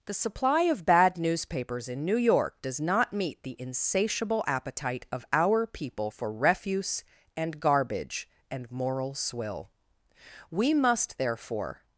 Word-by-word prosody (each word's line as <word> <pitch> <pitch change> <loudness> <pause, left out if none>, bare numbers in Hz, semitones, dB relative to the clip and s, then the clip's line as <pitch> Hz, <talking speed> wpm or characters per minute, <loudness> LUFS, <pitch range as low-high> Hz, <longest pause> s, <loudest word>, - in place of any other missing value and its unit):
The 205 - -6
supply 260 - +2
of 315 - +1
bad 180 0 +7
newspapers 130 -7 -3
in 125 +3 -6
New 200 +7 +2
York 240 -1 +3
does 130 +2 -4
not 195 +10 +2
meet 190 -8 -4
the 130 -2 -9
insatiable 205 - 0
appetite 130 -2 -3
of 120 - -6
our 200 +10 +4
people 120 - -6
for 105 0 -6
refuse, 185 - +1 0.3
and 160 -1 -4
garbage, 140 -5 0 0.2
and 125 -2 -9
moral 130 +1 -3
swill. 120 -7 -5 0.8
We 220 - +2
must, 250 -6 +3
therefore 115 -4 -4
155 Hz, 135 wpm, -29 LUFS, 125-205 Hz, 0.8 s, bad